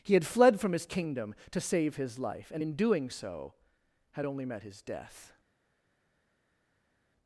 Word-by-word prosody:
He 200 - 0
had 180 -4 +7
fled 245 - +7
from 205 -1 0
his 165 -1 -2
kingdom 145 - -5 0.2
to 180 - -2
save 155 -7 0
his 130 -5 -6
life, 130 - -7
and 155 -1 -4
in 155 -1 -4
doing 180 - +2
so - - -10 0.6
had 145 -1 -5
only 135 -2 -5
met 125 - -8
his 105 -1 -17
death. - - -13
155 Hz, 155 wpm, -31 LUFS, 130-185 Hz, 0.6 s, had